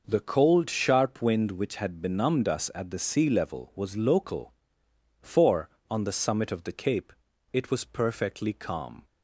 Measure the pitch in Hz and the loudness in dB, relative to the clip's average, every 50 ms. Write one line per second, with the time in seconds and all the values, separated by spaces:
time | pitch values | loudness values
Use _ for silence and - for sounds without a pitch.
0 | _ - 107 104 - - - 139 139 160 170 175 165 - - - - - 131 127 | _ 0 -2 -2 -2 0 4 4 6 6 6 4 2 0 -4 -2 2 4 4 4
1 | 135 131 _ - 120 117 113 110 110 101 95 90 104 - - - 104 92 87 82 | 4 0 _ -2 0 2 2 2 0 0 -2 -4 -4 -6 -4 -6 -6 -6 -6 -4
2 | 82 92 92 98 113 147 165 143 107 92 78 73 - - - - 98 87 92 92 | -4 -4 -2 0 0 2 2 2 2 0 0 -2 -4 -6 -6 -8 -8 -8 -6 -6
3 | - - - 143 156 147 120 92 80 - - 64 62 - _ 95 98 95 98 107 | -4 -2 0 2 2 4 2 2 0 0 -4 -12 -12 -12 _ -6 -6 -6 -4 -2
4 | 110 127 160 190 - - 95 71 60 - _ _ _ _ _ _ _ _ _ _ | 2 2 2 2 0 -4 -8 -8 -8 -12 _ _ _ _ _ _ _ _ _ _
5 | _ _ _ _ - - - 170 170 131 95 82 76 _ _ _ _ _ 113 110 | _ _ _ _ -20 0 4 6 6 6 4 2 -2 _ _ _ _ _ -4 -2
6 | 104 101 98 - - - 107 107 110 - 104 87 - - - - - 139 127 95 | -2 -2 -4 -2 -2 0 0 0 -2 -2 -4 -6 -6 -10 -12 -4 -2 0 0 0
7 | - - - _ _ _ _ _ _ _ - 131 127 - 135 120 - _ - - | -4 -8 -20 _ _ _ _ _ _ _ -4 -4 -2 -2 -4 -4 -4 _ -4 -2
8 | 117 117 113 - 110 98 - - 107 107 104 _ - - 90 80 67 60 58 58 | -2 -2 -2 -2 -4 -4 -4 -4 -4 -4 -4 _ -6 -6 -6 -6 -6 -10 -14 -18
9 | - _ _ _ | -20 _ _ _